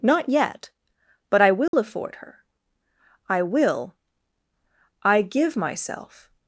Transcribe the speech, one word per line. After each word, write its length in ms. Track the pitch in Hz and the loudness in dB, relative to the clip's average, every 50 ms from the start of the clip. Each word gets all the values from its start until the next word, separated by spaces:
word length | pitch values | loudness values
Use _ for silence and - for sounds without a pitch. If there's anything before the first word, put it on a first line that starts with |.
Not 280 | - 220 - - - - | 4 2 2 2 0 0
yet. 400 | 254 302 269 - - - - - _ _ _ _ _ _ _ _ _ _ _ _ | 0 0 0 -2 -4 -14 -20 -20 _ _ _ _ _ _ _ _ _ _ _ _
But 100 | - 202 | 4 4
I 100 | 202 196 | 6 4
will 260 | 190 190 285 349 - | 4 2 0 0 0
afford 400 | - 214 - - 175 - - - | 0 -2 -2 -8 -10 -10 -10 -12
her. 220 | - - - - _ _ _ _ _ _ _ _ _ _ _ _ _ _ _ _ _ _ - | -16 -20 -20 -20 _ _ _ _ _ _ _ _ _ _ _ _ _ _ _ _ _ _ -2
I 140 | 190 180 | -2 -2
will. 520 | 180 175 208 302 302 196 143 117 123 180 _ _ _ _ _ _ _ _ _ _ _ _ _ _ _ _ _ _ _ _ _ _ | 0 0 0 2 2 2 0 -2 -6 -10 _ _ _ _ _ _ _ _ _ _ _ _ _ _ _ _ _ _ _ _ _ _
I 180 | - 196 208 214 | 0 2 2 2
give 340 | 202 202 - 262 320 320 - | 0 0 -2 -2 -2 0 -2
myself 760 | 226 170 143 - - - - - - - _ - - _ _ _ _ _ | -4 -6 -6 -6 -10 -12 -12 -12 -14 -14 _ -20 -20 _ _ _ _ _